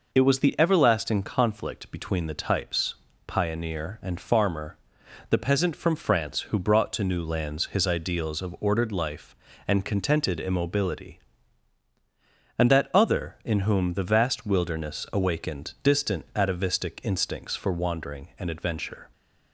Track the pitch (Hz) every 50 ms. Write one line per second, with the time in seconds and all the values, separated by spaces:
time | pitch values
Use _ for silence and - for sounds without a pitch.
0 | _ _ _ 131 131 135 131 - - 156 - - 165 170 196 175 143 120 113 107
1 | - - 113 101 98 - - - 123 113 101 - - 76 - _ - - - 85
2 | - - 101 90 82 80 78 - - - 101 78 - - - - - - - _
3 | _ _ _ _ _ - - 95 90 82 80 82 82 82 80 78 78 87 110 -
4 | - 95 90 87 - - 120 110 104 95 82 78 76 78 - _ _ _ _ _
5 | _ - - - - - - 104 - 131 139 131 170 175 151 - - 170 165 -
6 | - - 101 85 78 73 - - - - - 101 92 104 107 110 - - - -
7 | 101 92 90 87 82 80 80 80 78 76 73 76 - - - 98 87 95 87 85
8 | 82 92 87 87 80 78 78 - 95 90 87 - - 101 104 117 120 110 104 90
9 | 82 76 76 - - - - _ _ - - - - - 101 98 98 - 107 101
10 | - - 151 151 - - 87 - - 92 92 90 87 85 - 104 98 90 78 -
11 | 62 62 - _ _ _ _ _ _ _ _ _ _ _ _ _ _ _ _ _
12 | _ _ _ _ _ _ _ _ _ _ _ - 120 120 135 135 135 - - 190
13 | 220 165 110 73 71 78 - _ _ 131 110 101 95 107 104 95 92 90 87 98
14 | 92 92 107 110 117 131 - - - 104 98 90 87 82 82 80 78 76 76 -
15 | - - - 104 92 92 85 80 - 82 76 71 - - - _ _ 139 143 139
16 | - - 98 80 - _ _ 107 98 95 92 87 95 90 - - - 85 - -
17 | - 110 98 92 - - 82 67 - - - - - 98 90 85 87 87 85 82
18 | 80 73 73 69 71 - _ - 98 87 80 76 - 87 82 80 - - - -
19 | - - _ _ _ _ _ _ _ _